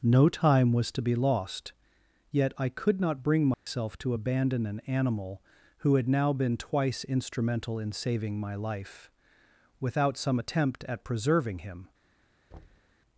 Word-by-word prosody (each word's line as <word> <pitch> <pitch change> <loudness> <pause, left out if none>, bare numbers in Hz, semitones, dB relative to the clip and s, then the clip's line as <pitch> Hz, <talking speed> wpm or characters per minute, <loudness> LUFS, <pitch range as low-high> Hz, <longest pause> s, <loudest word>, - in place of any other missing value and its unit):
No 130 +6 +8
time 135 -8 +5
was 120 -2 +1
to 135 - -2
be 120 0 +1
lost, 120 -6 -1 0.6
yet 135 -2 +2
I 130 -2 -1
could 190 +9 0
not 155 -7 -1
bring 155 0 +3
myself 120 -3 -2
to 130 -3 -2
abandon 130 +1 0
an 105 +1 -6
animal 110 -8 -2 0.4
who 140 -2 +4
had 130 -2 +1
now 140 +2 +3
been 130 -4 0
twice 135 -1 -2
instrumental 120 -3 -2
in 105 -1 -5
saving 110 -3 -3
my 100 -1 -6
life, 100 -1 -8 0.7
without 140 +2 +1
some 130 -3 0
attempt 135 +2 -1
at 125 -4 -7
preserving 120 - 0
him. 95 -2 -13
125 Hz, 145 wpm, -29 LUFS, 110-135 Hz, 0.7 s, No